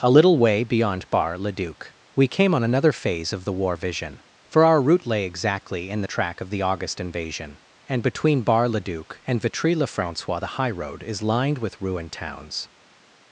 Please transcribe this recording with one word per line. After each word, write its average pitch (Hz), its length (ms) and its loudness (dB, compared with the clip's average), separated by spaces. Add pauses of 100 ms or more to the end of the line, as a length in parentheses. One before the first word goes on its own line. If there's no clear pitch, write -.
A 127 140 8
little 165 220 8
way 113 260 4
beyond 110 480 0
Bar 85 260 0
le 101 140 -4
Duc 95 420 -8 (220)
we 135 140 4
came 196 260 2
on 120 80 2
another 131 300 2
phase 87 400 -4
of 92 100 -8
the 101 80 -4
war 92 240 0
vision, 87 460 -8 (260)
for 156 160 4
our 160 180 6
route 160 240 4
lay 107 200 0
exactly 95 640 -4
in 104 140 -2
the 98 120 -4
track 87 300 -4
of 92 80 -8
the 98 100 -2
August 92 400 -2
invasion, 82 560 -8 (320)
and 127 140 -2
between 143 400 0
Bar 117 260 2
le 110 140 -2
Duc 82 440 -8
and 120 140 -2
Vitry 160 340 0
le 151 120 0
Francois 85 540 -4
the 87 200 -8
high 131 140 -2
road 76 320 -8
is 104 180 -8
lined 123 380 0
with 107 200 -6
ruined 90 300 -4
towns. 76 600 -12 (640)